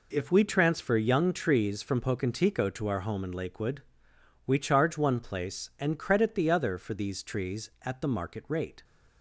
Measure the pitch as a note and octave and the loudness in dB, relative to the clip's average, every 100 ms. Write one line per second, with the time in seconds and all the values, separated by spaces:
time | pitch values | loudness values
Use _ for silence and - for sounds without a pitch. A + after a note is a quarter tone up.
0 | _ D3 B2+ F#3 G#3 G3 E3 D#3+ - A2+ | _ -4 4 4 4 4 4 2 0 2
1 | A2 C3 F3+ F3+ - C3 G#2 G#2 - B2+ | 4 4 2 0 2 2 2 -4 -2 -2
2 | C3 B2 B2+ - F#3+ G3 G2 - G#2 G2 | 0 0 -2 2 0 2 -2 -2 -4 -2
3 | G2+ G2+ F#2 F2+ F#2 - A2 C#3 - _ | -2 -4 -4 -6 -8 -4 -6 -6 -14 _
4 | _ _ _ _ - C#3 - C#3 D#3+ D#3 | _ _ _ _ -2 -2 2 4 4 2
5 | D3 A#2+ - F#2+ F2+ - - _ C#3+ D#3 | 0 0 -2 -6 -6 -8 -14 _ -6 -6
6 | - G3+ A3 - D#3+ E3+ B2 F2+ - G2+ | 0 2 2 0 0 2 0 -4 -6 -4
7 | G2+ F#2+ - A2 F#2 G#2 - _ B2+ C3 | -4 -6 -8 -6 -4 -6 -10 _ -10 -4
8 | D3 G#2+ E2+ A2 - D#3 G#2 - _ _ | -2 -2 -4 -10 -6 -4 -4 -10 _ _
9 | _ _ | _ _